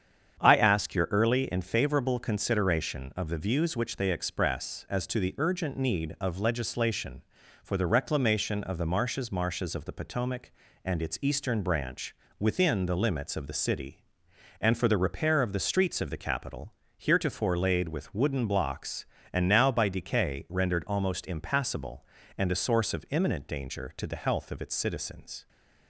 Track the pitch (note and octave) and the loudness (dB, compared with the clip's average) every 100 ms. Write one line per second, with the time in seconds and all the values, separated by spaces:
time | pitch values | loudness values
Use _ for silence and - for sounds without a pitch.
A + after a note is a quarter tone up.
0 | _ _ _ - A#2+ C#3+ G#2+ G#2 - F2 | _ _ _ 2 6 8 6 4 2 0
1 | E2+ G2+ A2+ B2+ C3 F2+ F2+ A#2 C#3 D3 | 2 4 4 2 0 -4 0 0 2 2
2 | B2 B2 - G#2 - G#2+ F#2+ D#2+ - C#2+ | 0 -2 -2 -2 0 2 4 2 0 -6
3 | C2+ - E2 D#2+ F#2+ C3+ E3 A#2 A2+ - | -6 -4 -2 -2 0 0 0 -2 -4 0
4 | G2 E2+ - - E2 B1+ - - - G2 | 0 0 -4 0 0 0 -8 -12 -4 -4
5 | - A2+ F#2 - D#3+ F#3 D3 - C3 F2+ | 0 0 0 0 -2 -2 -4 -2 0 0
6 | D#2+ - F#2+ F2 A2 A#2+ A2+ - A#2 - | -2 -4 -4 0 -2 -2 -4 0 0 0
7 | - B1+ _ _ - - - F#2+ F2 A#2 | -6 -12 _ _ -20 -20 -4 0 4 2
8 | - D3 A#2+ G#2+ - G#2 - E2+ E2 F#2 | 2 2 2 2 0 -4 -2 -2 0 2
9 | A#2+ - A#2+ F#2 F2+ - F2 - - - | 0 -4 -4 -2 -2 -2 -4 -4 -6 -8
10 | E2+ B2 B2 B2 - _ - _ F#2 F2 | -6 -4 -2 -4 -10 _ -20 _ -2 0
11 | D#2+ - C3+ C#3 - A2 F2+ D#2 C2 C2 | -2 -2 -2 0 0 0 2 0 -2 -8
12 | - - _ _ G#2+ - F3+ G#2+ F2+ F2 | -12 -12 _ _ 0 4 2 4 2 2
13 | G2+ D#2 C#2+ - C#2+ D2 - F2 C2+ - | 2 0 -4 -6 -6 -4 -2 -2 -4 -12
14 | _ _ _ _ - - A2+ A#2+ A2+ G2+ | _ _ _ _ -20 -2 0 2 4 4
15 | F2+ - D#3 D#3 A#2 F#2+ - - F#3+ - | 2 0 0 2 0 -2 0 0 0 -2
16 | D#2 D#2+ - B1 - B1 C#2+ _ _ _ | -4 -4 -4 -4 -6 -10 -12 _ _ _
17 | - F3 C#3+ - G2+ F2 F#2 F2+ F2 D#2+ | 2 2 2 0 0 2 4 2 0 -6
18 | - G2 C#3+ C3+ A2+ G2 C#2 C2+ - - | -6 -2 0 0 0 2 0 -4 -8 -12
19 | - - - F2+ F2+ G#2+ C3+ A#2+ G#2 F#2 | -14 -20 -4 2 4 6 6 4 2 0
20 | - B2 E2+ C#2 - F#2 F#2 F2 E2+ G2+ | -2 0 0 -2 -4 0 2 0 0 0
21 | G2 F2+ - D#2+ - C#3 C3+ D#2 B1+ B1+ | 0 -2 -4 -6 -2 -2 -2 -6 -8 -12
22 | _ - - - F#2+ F2+ - A2+ G#2+ D#2+ | _ -20 -18 -2 0 0 2 2 2 -4
23 | - D3 F#3 D#2+ C#2 C#2+ C2 - C2 - | -2 -2 0 -2 -4 -6 -6 -8 -10 -8
24 | D#2+ - C3+ G2 - D2+ D2+ - G#2+ E2 | -6 -4 -2 -2 -4 -8 -6 -4 -4 -4
25 | - - - - _ _ _ _ | -8 -12 -14 -16 _ _ _ _